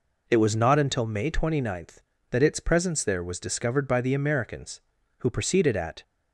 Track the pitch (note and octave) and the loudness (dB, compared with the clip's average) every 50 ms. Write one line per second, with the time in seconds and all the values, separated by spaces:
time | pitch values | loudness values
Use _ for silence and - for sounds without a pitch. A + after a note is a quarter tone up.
0 | _ _ _ _ _ _ A#2+ A2+ A2 G#2+ G#2+ A2 A#2 B2 C#3+ D3+ C#3+ C3 - C3 | _ _ _ _ _ _ 4 4 4 2 2 2 4 4 4 4 2 0 0 -2
1 | A#2 A2+ G#2+ G2+ A2 D#3+ - - E3 D#3+ D#3+ D3 B2+ A2 F#2 F2 E2 - - - | -4 -2 -4 -4 -4 -2 0 0 0 0 0 -2 -2 -4 -6 -8 -10 -16 -20 -20
2 | _ _ _ _ _ _ - B2 C#3+ D#3 - - _ - E3 F3 F3 F#3 D#3+ - | _ _ _ _ _ _ 2 2 2 2 2 0 _ 2 2 2 2 0 -4 -2
3 | - G#2+ F#2+ F2+ F2 F2+ F2+ - - - - - - A#2+ A#2+ C#3+ C#3 C3 B2+ B2 | -2 -2 -2 -2 -4 -6 -8 -8 -6 -8 -6 -4 -4 -2 -2 -2 0 0 0 0
4 | B2 B2+ C3+ C#3 C#3 D3 D3+ C3+ G#2+ - - C#2 - - - - _ _ _ _ | 0 0 0 0 0 0 -2 -2 -4 -6 -10 -12 -12 -16 -18 -20 _ _ _ _
5 | _ _ _ _ - B2 - A#2+ G#2 - - F#3+ F3+ C#3+ G#2+ F#2 E2 D#2+ - - | _ _ _ _ -4 -2 -2 0 -2 2 2 2 2 2 0 0 -4 -6 -10 -14
6 | - _ _ _ _ _ | -20 _ _ _ _ _